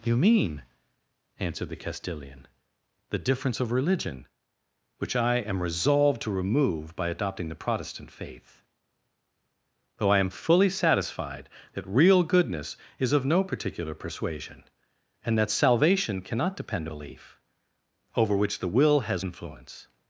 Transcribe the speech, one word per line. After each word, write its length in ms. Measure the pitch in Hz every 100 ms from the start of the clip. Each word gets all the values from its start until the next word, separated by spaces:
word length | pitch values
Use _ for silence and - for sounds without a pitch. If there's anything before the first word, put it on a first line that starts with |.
"You 140 | 117 117
mean," 460 | 185 226 98 73 - _ _ _ _ _ _ _
answered 300 | 90 - 82
the 120 | 82
Castilian, 680 | 87 - - 78 69 67 - _ _ _ _ _ _
"the 80 | 104
difference 400 | - 131 135 110
of 120 | 117
religion, 560 | 123 151 190 87 65 62 _ _ _ _ _ _ _
which 180 | 95
I 200 | 123 120
am 260 | 123 107 95
resolved 640 | 87 82 143 147 147 120
to 80 | 110
remove 640 | 95 92 131 127 82 78
by 140 | - 85
adopting 400 | 85 101 95 85
the 120 | 78
Protestant 480 | - 110 - - -
faith; 540 | - - - _ _ _ _ _ _ _ _ _ _ _ _ _ _ _ _
though 120 | 101
I 80 | 101
am 140 | 95
fully 400 | - - 175 196
satisfied 760 | 190 170 117 87 - 73 71 71 - -
that 120 | -
real 380 | 92 107 180 185
goodness 540 | 175 180 143 80 76 - - _
is 160 | 127
of 120 | 143
no 180 | 131 170
particular 500 | 185 - 98 87 80
persuasion, 720 | 73 - - 92 76 - - _ _ _ _ _ _
and 140 | 120 110
that 140 | 107
salvation 720 | - 139 120 156 196 - 95
cannot 340 | - 113 170 196
depend 300 | - 90 80
belief, 500 | 73 73 - - _ _ _ _ _ _ _ _ -
over 180 | 107
which 240 | 101 101 -
the 80 | 92
will 340 | 107 151 147 110
has 160 | 95
influence. 680 | 90 - 82 65 64 - - _